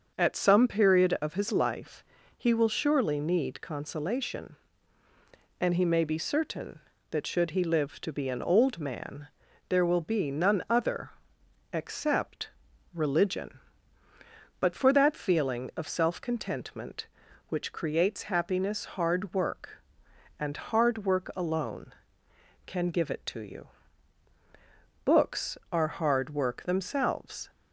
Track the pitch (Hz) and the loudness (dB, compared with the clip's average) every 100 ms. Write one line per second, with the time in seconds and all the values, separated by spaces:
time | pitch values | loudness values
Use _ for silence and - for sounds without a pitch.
0 | _ - 175 - - 208 240 202 196 185 | _ 0 0 2 6 6 6 4 6 6
1 | 185 180 156 185 202 196 123 98 - - | 4 2 -2 -4 0 0 0 -2 -10 -20
2 | _ _ - _ 240 226 226 - 294 302 | _ _ -20 _ 0 2 2 2 2 2
3 | 190 147 151 180 131 - - 147 147 160 | 2 0 2 0 0 -6 -8 -6 -4 -4
4 | 156 254 - - - 151 _ _ _ _ | -2 -2 -4 -8 -10 -18 _ _ _ _
5 | _ _ _ - _ _ 180 175 175 165 | _ _ _ -20 _ _ 0 2 2 2
6 | 160 156 - 294 311 151 - - _ _ | 2 -2 -2 -2 -2 -6 -10 -12 _ _
7 | _ 156 - - 170 170 170 160 143 - | _ -4 -2 0 0 0 2 0 0 -6
8 | - 143 131 127 - 190 262 175 147 113 | -8 -4 -4 -2 2 4 4 0 -6 -6
9 | - 143 147 _ _ _ _ 180 175 175 | -8 -12 -14 _ _ _ _ 2 4 2
10 | 165 220 147 139 185 208 - 240 156 110 | 0 -2 0 2 2 2 2 0 0 -4
11 | - - _ _ _ _ _ 165 - - | -8 -16 _ _ _ _ _ -6 -6 -6
12 | 302 208 - - - _ _ - _ 170 | 0 0 -2 -10 -16 _ _ -20 _ -2
13 | 151 139 196 - 65 - _ _ _ _ | 0 4 2 0 -10 -16 _ _ _ _
14 | _ - - - - _ 180 - 262 269 | _ -20 -20 -20 -20 _ -2 4 4 6
15 | 294 - - 170 135 120 127 - 156 - | 4 2 0 2 2 -2 -4 -8 -6 0
16 | 165 - - 240 - 135 - 113 120 - | 0 0 -6 -6 -4 -6 -6 -10 -10 -12
17 | - _ - - _ 156 - - 156 156 | -18 _ -20 -20 _ -6 -4 -6 -2 2
18 | 190 - - 180 170 185 190 208 - - | 0 -2 -4 -2 0 0 0 -4 -8 -2
19 | 165 180 185 196 135 - - - _ _ | 0 0 -2 -2 -2 -4 -14 -20 _ _
20 | _ - - - 147 143 - 220 233 220 | _ -20 -20 -6 -6 -6 -2 2 2 0
21 | 196 185 185 - 175 160 123 - - - | 0 0 -2 -6 -4 -2 -4 -8 -14 -20
22 | _ _ _ _ - _ - 185 175 170 | _ _ _ _ -20 _ -8 -4 -2 -2
23 | 156 - - 120 104 107 - _ _ _ | -2 -4 -8 -10 -10 -12 -16 _ _ _
24 | _ _ _ _ _ - - - _ _ | _ _ _ _ _ -20 -20 -20 _ _
25 | - 330 - - - - _ 170 156 - | 4 4 4 -4 -10 -12 _ -2 -2 0
26 | 156 135 135 147 127 - - 185 - 285 | 0 2 0 -2 -2 -2 -2 -2 -2 -2
27 | 220 - - - - _ _ | -2 -2 -8 -16 -16 _ _